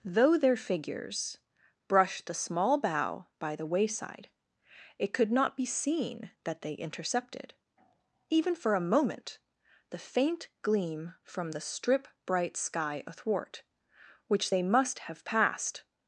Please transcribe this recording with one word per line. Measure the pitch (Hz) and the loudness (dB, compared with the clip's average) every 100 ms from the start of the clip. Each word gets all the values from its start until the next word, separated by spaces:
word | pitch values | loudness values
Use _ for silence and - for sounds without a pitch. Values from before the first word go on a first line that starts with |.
Though | 196 180 269 330 | 0 6 6 6
their | 269 | 4
figures | 226 - 175 147 - - - - - _ _ _ _ _ | 2 0 -4 -2 -8 -6 -8 -8 -12 _ _ _ _ _
brushed | 196 185 - | 4 4 0
the | - | -8
small | 170 - 170 202 269 | -8 -4 0 2 2
bough | 185 151 101 - 175 _ | 2 0 -2 -4 -12 _
by | 156 | -8
the | 156 | -6
wayside, | 156 180 214 - - - - _ _ _ _ - - - | -2 2 2 -2 -10 -12 -20 _ _ _ _ -20 -20 -6
it | 202 | -4
could | - 214 | 2 2
not | 247 269 - | 2 0 -2
be | |
seen | 247 - 285 330 214 - 175 _ | -4 -2 -2 -2 -2 -6 -14 _
that | - 160 | -8 -6
they | 156 | -8
intercepted, | 151 160 - 165 240 240 - - _ _ _ _ _ _ _ _ | -6 -8 -8 -2 -2 -4 -14 -14 _ _ _ _ _ _ _ _
even | 320 349 | 2 2
for | 339 220 | -2 0
a | 190 | 2
moment, | 175 247 254 - - - _ _ _ _ _ | 4 2 2 -4 -12 -18 _ _ _ _ _
the | 175 | -12
faint | - 240 285 339 - _ | -2 2 2 0 -8 _
gleam | - 214 170 156 165 - | 0 0 0 -6 -10 -14
from | - - 170 | -10 -6 -6
the | 156 | -6
strip | - - - 269 - _ | -8 -4 0 0 0 _
bright | - 185 175 - | -2 0 0 -4
sky | - 170 151 147 | -4 -4 -4 -6
athwart | - - 226 196 - - _ _ _ _ - - _ | -10 -8 -2 -2 -2 -16 _ _ _ _ -20 -20 _
which | 202 - | 0 2
they | 185 | 0
must | 180 240 262 - | 4 4 2 -6
have | - 160 | -10 -12
passed. | - 220 196 - - - _ _ | -2 2 2 0 -8 -8 _ _